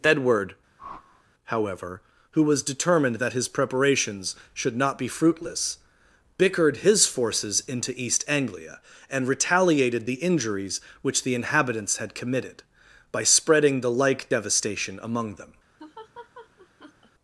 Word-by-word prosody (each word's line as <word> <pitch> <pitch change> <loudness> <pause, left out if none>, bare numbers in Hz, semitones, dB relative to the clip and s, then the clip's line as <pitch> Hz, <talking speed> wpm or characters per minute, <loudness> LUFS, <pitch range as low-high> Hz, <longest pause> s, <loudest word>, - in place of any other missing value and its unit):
Edward, 125 - +2 0.9
however, 95 -4 -6 0.3
who 155 - +3
was 150 -3 +2
determined 145 -3 +1
that - - -2
his 125 -1 -2
preparations 130 -9 0 0.2
should - - -4
not 135 +2 0
be 130 - -5
fruitless, 165 +4 -1 0.6
bickered 170 -6 +3
his 200 +3 +6
forces 105 -4 0
into 130 -1 -6
East 120 -2 0
Anglia, 140 -5 -4 0.3
and 135 -2 -3
retaliated 135 -5 +2
the 125 - -3
injuries 110 - -2 0.2
which 135 -2 0
the 130 -1 -1
inhabitants 120 -5 0
had - - -10
committed, 125 +1 -6 0.5
by - - -3
spreading 150 -4 +6
the 125 -1 -2
like 135 +2 0
devastation 95 - -1
among 115 -2 -6
them. - - -21
130 Hz, 120 wpm, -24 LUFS, 115-150 Hz, 0.9 s, his